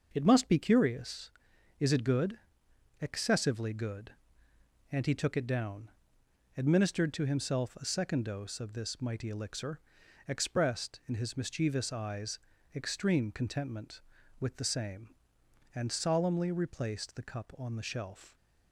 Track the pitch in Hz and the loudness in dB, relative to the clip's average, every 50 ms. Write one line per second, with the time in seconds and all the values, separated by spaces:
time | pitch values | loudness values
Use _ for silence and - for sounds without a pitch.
0 | _ _ - 143 139 185 254 254 - - 175 147 - - 214 254 202 127 117 - | _ _ -4 4 8 8 8 8 8 6 2 4 6 6 6 8 8 6 2 -2
1 | 123 - - - - - _ _ _ _ _ _ _ _ _ _ 151 131 147 131 | -8 -10 -12 -12 -14 -18 _ _ _ _ _ _ _ _ _ _ 2 4 4 4
2 | 113 127 127 123 156 196 - - _ _ _ _ _ _ _ _ _ _ _ _ | 4 4 4 4 2 0 -4 -8 _ _ _ _ _ _ _ _ _ _ _ _
3 | 151 - - - - - 220 - - 147 117 110 113 110 110 110 117 107 98 98 | -8 -6 -6 -4 2 2 2 4 4 0 0 0 -2 -4 -2 -4 -4 -4 -4 -8
4 | 110 - - _ _ _ _ - _ _ _ _ _ _ _ _ _ _ - 139 | -12 -16 -20 _ _ _ _ -20 _ _ _ _ _ _ _ _ _ _ -4 0
5 | 127 156 139 - - 143 - 147 123 120 127 123 113 104 98 104 113 110 _ _ | 2 0 0 2 0 0 0 -2 -2 0 -2 -2 -2 -4 -8 -10 -14 -18 _ _
6 | _ _ _ _ _ _ _ _ _ _ _ - 127 143 165 185 202 175 - - | _ _ _ _ _ _ _ _ _ _ _ 0 4 6 6 6 6 4 2 0
7 | 170 156 - - 151 135 143 139 - - 139 127 127 - - - 135 - - 190 | 0 0 0 -2 0 0 0 -2 0 0 0 0 0 -2 -6 -10 -6 -4 -2 -2
8 | 185 - 165 131 113 107 101 98 101 101 - - 120 104 104 117 113 - - - | -2 0 0 -2 0 -2 -4 -6 -8 -10 -8 -8 -8 -8 -6 -6 -6 -6 -6 -4
9 | 127 120 117 110 - 110 107 104 107 101 - - - 139 156 - _ _ _ - | -4 -4 -4 -4 -6 -6 -6 -6 -6 -8 -8 -8 -6 -8 -8 -10 _ _ _ -20
10 | - - - - - - 135 - - - _ 185 165 135 117 - - - - - | -20 -20 -20 -16 -8 -8 -4 -4 -4 0 _ 2 2 2 0 -2 -8 -10 -12 -14
11 | _ - 123 104 120 117 - 135 120 - - - 160 151 135 135 120 - 131 113 | _ -4 -4 -2 -2 -4 -4 -4 -6 -4 -2 0 0 2 2 0 -2 -2 -4 -6
12 | 107 104 104 101 107 110 - - _ _ _ _ _ _ - 143 - - - - | -4 -4 -4 -6 -6 -8 -10 -12 _ _ _ _ _ _ -10 -8 -6 -6 -6 0
13 | - 196 185 143 117 107 - - 127 107 - 143 143 135 117 107 107 - - - | 2 4 4 4 2 0 -2 -4 -4 -2 -2 -4 -4 -4 -6 -8 -10 -12 -18 -20
14 | - - - - - - - - 135 123 - - 131 - - 131 110 104 95 98 | -20 -20 -20 -20 -20 -20 -10 -6 -6 -6 -4 -4 -4 -4 -2 -4 -4 -6 -8 -12
15 | 113 110 _ _ _ _ _ _ _ _ _ _ _ _ - 123 120 117 - - | -16 -18 _ _ _ _ _ _ _ _ _ _ _ _ -6 -4 -4 -2 -4 -2
16 | - 165 160 165 175 180 175 170 175 175 175 170 175 - - - 135 113 107 98 | 0 2 2 4 4 2 2 0 0 0 0 0 -2 -4 -2 -4 -4 -2 -2 -4
17 | - - - - - - - 120 107 - - - 131 120 117 113 107 - - 123 | -8 -10 -10 -12 -12 -8 -10 -10 -10 -10 -12 -10 -8 -6 -6 -6 -6 -6 -6 -6
18 | 104 95 101 - - - - _ _ _ _ _ _ _ | -6 -6 -10 -16 -20 -20 -20 _ _ _ _ _ _ _